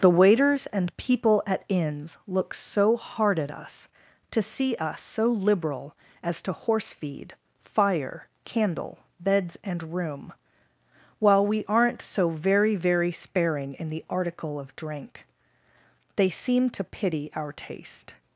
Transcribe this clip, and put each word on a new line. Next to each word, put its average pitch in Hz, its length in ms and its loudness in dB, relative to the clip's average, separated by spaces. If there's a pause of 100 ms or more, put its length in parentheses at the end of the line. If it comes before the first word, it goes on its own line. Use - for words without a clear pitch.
The 185 80 8
waiters 226 640 6
and 180 240 -2
people 220 480 2
at - 240 -2
inns 160 480 -2 (100)
look 185 280 -4
so 214 420 0
hard 208 400 0
at 147 140 -2
us - 360 -16 (440)
to 226 100 2
see 262 360 -4
us 156 260 -6
so - 240 -2
liberal 170 680 0 (300)
as 170 180 -4
to 180 120 -4
horse - 380 -2
feed, - 440 -10 (240)
fire, 175 680 0 (160)
candle, 190 640 -4 (140)
beds, 190 440 0
and 165 300 -6
room, 160 400 -6 (840)
while 202 260 6
we 214 220 0
aren't 233 340 2
so - 280 0
very 196 460 2
very 175 360 2
sparing 156 640 -2
in 160 160 -6
the 156 180 -6
article 170 500 -4
of 139 160 -12
drink! - 480 -10 (920)
They 190 160 4
seem 247 400 0
to - 120 -6
pity 156 520 -4
our 151 160 -4
taste. - 640 -14 (200)